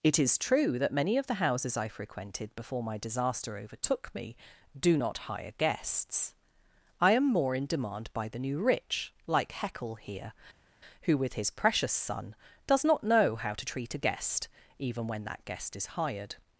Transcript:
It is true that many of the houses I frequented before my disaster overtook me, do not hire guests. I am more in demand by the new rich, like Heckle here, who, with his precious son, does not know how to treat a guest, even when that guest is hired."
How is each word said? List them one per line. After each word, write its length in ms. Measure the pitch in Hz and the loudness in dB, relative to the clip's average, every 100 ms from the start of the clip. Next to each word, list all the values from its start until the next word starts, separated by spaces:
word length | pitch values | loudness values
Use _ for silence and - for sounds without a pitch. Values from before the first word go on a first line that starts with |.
It 140 | 156 147 | 4 4
is 220 | 127 - | 4 2
true 400 | - 269 262 123 | 2 4 4 2
that 140 | 139 | 2
many 240 | 143 156 254 | 2 2 2
of 100 | 269 | 0
the 80 | |
houses 420 | 202 160 123 127 117 | 0 2 2 0 -2
I 100 | 107 | -4
frequented 680 | - 104 - 101 - 107 | -6 -10 -10 -10 -8 -8
before 260 | - 113 127 | -8 -6 -4
my 160 | 113 107 | -2 -4
disaster 600 | 113 117 127 123 - 104 | -4 0 0 0 -6 -8
overtook 560 | 107 - - 277 - | -10 -8 -2 -2 -4
me, 200 | 202 - - - - _ 139 | -10 -10 -14 -20 -20 _ 0
do 180 | 175 156 | 4 4
not 300 | 117 - - | 2 -2 -6
hire 260 | 98 87 - | -6 -8 0
guests. 760 | 156 - - - - - - _ _ _ _ _ _ _ | 0 0 -4 -6 -4 -6 -6 _ _ _ _ _ _ _
I 100 | 185 | 4
am 180 | 233 285 | 6 6
more 240 | 208 131 | 4 2
in 120 | 131 143 | 0 0
demand 440 | 151 110 104 110 | -2 -2 -4 -6
by 160 | 120 110 | -4 -4
the 80 | 120 | -4
new 240 | 135 143 | -4 0
rich, 500 | 233 214 _ - - _ - | 2 2 _ -6 -6 _ 0
like 260 | 156 - | 0 0
Heckle 440 | - 196 - 117 113 | -4 -6 -4 -8 -8
here, 360 | - 101 107 - - - _ _ - - | -8 -8 -10 -14 -20 -20 _ _ -20 -4
who, 140 | - 147 | 2 2
with 160 | 131 | 2
his 180 | - 104 | 0 -4
precious 420 | - 220 - 123 | 2 2 2 -2
son, 440 | - - 107 101 - - - - | -2 -4 -6 -6 -14 -20 -20 2
does 180 | 180 | 2
not 180 | 302 302 | 4 2
know 320 | 208 226 160 | 4 6 4
how 200 | 110 107 | 2 -4
to 140 | 104 | -6
treat 300 | - 131 117 | -6 -6 -6
a 60 | 139 | 0
guest, 480 | 92 - - - - - - - | 0 0 -4 -6 -6 -14 -20 -6
even 260 | 131 117 113 | -4 -2 -4
when 180 | 107 104 | -4 -6
that 200 | - - | -10 -8
guest 300 | 92 - - | -8 -8 -8
is 100 | - | -8
hired." 500 | - 156 101 104 - _ | -4 -2 -4 -8 -14 _